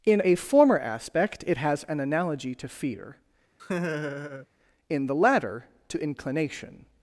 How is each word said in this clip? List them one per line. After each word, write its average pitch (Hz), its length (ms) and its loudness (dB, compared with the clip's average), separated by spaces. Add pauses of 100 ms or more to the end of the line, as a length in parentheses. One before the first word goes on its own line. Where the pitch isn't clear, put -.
In 208 180 4
a 180 120 4
former 277 440 6
aspect 123 640 -2
it 165 120 0
has 147 280 -2
an 151 140 -4
analogy 143 560 -2
to 131 140 -12
fear, - 480 -8 (1700)
in 139 160 0
the 139 100 0
latter 160 500 2 (240)
to 165 100 -6
inclination. 143 880 -6 (160)